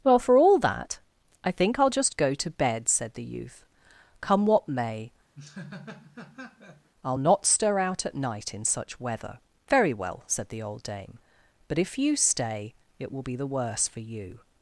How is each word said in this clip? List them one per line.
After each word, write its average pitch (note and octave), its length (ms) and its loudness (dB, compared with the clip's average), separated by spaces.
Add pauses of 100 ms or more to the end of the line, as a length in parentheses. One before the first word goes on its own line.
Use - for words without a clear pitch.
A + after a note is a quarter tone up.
"Well, B3 160 8
for B3 160 6
all F4 240 10
that, A#2+ 400 -2 (440)
I F#3 80 -2
think G3 260 2
I'll C4+ 140 4
just - 260 -2
go C#3 160 2
to C#3+ 160 -4
bed", A#2 400 0
said A2+ 260 -2
the A#2+ 80 -10
youth. A#2+ 420 -12 (560)
"Come G3+ 240 2
what G#3+ 240 4
may, A#2 420 -4 (1900)
I'll C3 140 -4
not D#3+ 280 2
stir G#3 320 2
out F#3 280 -2
at D#3 100 -6
night A#2 380 -6
in G#2 100 -10
such - 380 -6
weather." A#2 400 -8 (260)
"Very A3 240 4
well", F#2 360 -6
said - 200 -6
the A2 140 -10
old G#2+ 200 -10
dame; G2+ 380 -12 (480)
"but - 100 -2
if F3+ 200 -2
you C#4+ 180 2
stay, A2 580 -2 (260)
it - 120 -10
will C3+ 120 -8
be B2+ 120 -6
the C#3 120 -4
worse A#2+ 380 -2
for - 140 -10
you." A2 400 -12 (220)